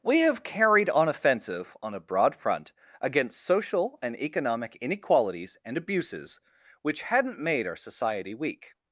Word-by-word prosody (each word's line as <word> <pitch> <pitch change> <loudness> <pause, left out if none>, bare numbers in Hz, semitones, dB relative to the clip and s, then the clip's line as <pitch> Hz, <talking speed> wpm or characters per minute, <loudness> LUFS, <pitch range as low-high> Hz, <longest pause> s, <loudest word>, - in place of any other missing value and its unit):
We 295 +7 +5
have 315 -3 +3
carried 210 0 +5
on 155 +2 +5
offensive 115 - 0
on 110 -1 -7
a 95 - -8
broad - - +2
front - - -3 0.3
against - - 0
social 200 +7 +1
and 120 - -4
economic 115 -6 -3
inequalities 95 - 0
and - - -9
abuses 175 +1 -3 0.4
which 150 +1 -2
hadn't 255 +1 +1
made 160 0 0
our - - -5
society 105 -3 -3
weak. 110 - -7
155 Hz, 150 wpm, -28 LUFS, -, 0.4 s, We